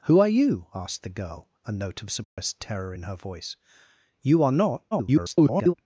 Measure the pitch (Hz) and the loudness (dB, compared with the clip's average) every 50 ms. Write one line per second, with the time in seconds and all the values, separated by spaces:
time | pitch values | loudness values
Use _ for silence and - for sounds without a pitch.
0 | _ - 160 185 202 214 214 247 285 285 156 90 82 _ - 95 90 - - - | _ 6 6 6 6 6 4 2 2 2 0 -2 -6 _ -10 -10 -8 -8 -12 -10
1 | - 95 92 104 95 85 71 69 - _ _ _ _ - 107 98 101 95 90 - | -12 -10 -8 -8 -8 -8 -10 -14 -18 _ _ _ _ -8 -6 -4 -6 -6 -8 -10
2 | 107 101 - - 110 _ _ - - - - _ - - 110 95 92 95 92 90 | -10 -10 -10 -10 -10 _ _ -10 -10 -10 -10 _ -10 -10 -8 -8 -8 -8 -10 -10
3 | 85 92 98 90 - 98 90 85 - - - _ _ _ _ _ _ _ _ _ | -10 -10 -12 -10 -10 -12 -12 -10 -12 -14 -16 _ _ _ _ _ _ _ _ _
4 | _ _ _ _ _ 131 156 165 151 131 131 160 214 185 127 - _ _ 220 170 | _ _ _ _ _ 2 4 4 4 4 4 2 2 0 -2 -6 _ _ -4 -4
5 | 104 98 135 160 87 - - - 156 - - 190 185 175 175 _ _ | 0 2 2 2 2 2 4 4 4 4 4 2 2 2 0 _ _